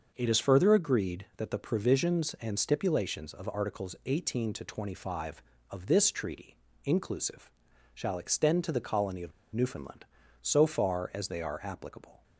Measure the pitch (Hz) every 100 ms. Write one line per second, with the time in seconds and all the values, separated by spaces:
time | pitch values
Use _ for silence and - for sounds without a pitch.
0 | _ - 117 113 - 135 190 214 151 120
1 | 95 90 - - 107 107 - 110 110 135
2 | 170 175 151 - 113 101 - 147 196 143
3 | 95 - 78 - 98 101 101 - 92 -
4 | - 151 - 123 113 101 - - 101 90
5 | 95 85 80 80 _ _ _ 98 95 165
6 | - - 90 73 - _ _ _ - 185
7 | - 87 - - - _ _ _ _ -
8 | 110 90 - - 151 170 170 135 - 107
9 | 101 92 85 - _ 110 123 76 65 -
10 | - _ - - - 143 151 - 98 90
11 | 90 101 95 85 80 76 98 92 76 -
12 | - - _